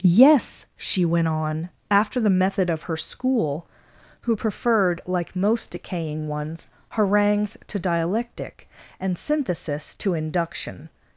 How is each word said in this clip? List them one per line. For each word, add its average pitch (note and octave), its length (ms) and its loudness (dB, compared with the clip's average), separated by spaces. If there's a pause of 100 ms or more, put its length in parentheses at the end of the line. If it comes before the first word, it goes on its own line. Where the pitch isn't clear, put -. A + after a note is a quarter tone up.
'Yes' A#3+ 600 6 (120)
she - 280 0
went E3 220 2
on, D#3 420 -2 (200)
after G#3 300 2
the G#3+ 100 4
method F#3 400 2
of D#3+ 140 -2
her D#3+ 140 -4
school, E3+ 680 -2 (540)
who A#3 140 0
preferred, G#3 760 0
like F3+ 280 -4
most G#3 360 0
decaying D#3 560 -6
ones, D3+ 400 -6 (240)
harangues G#3 680 0 (100)
to - 120 -6
dialectic, E3+ 920 -4 (300)
and F#3 200 -2
synthesis F3+ 760 -4
to F#3+ 200 -2
induction.... D#3 760 -4 (260)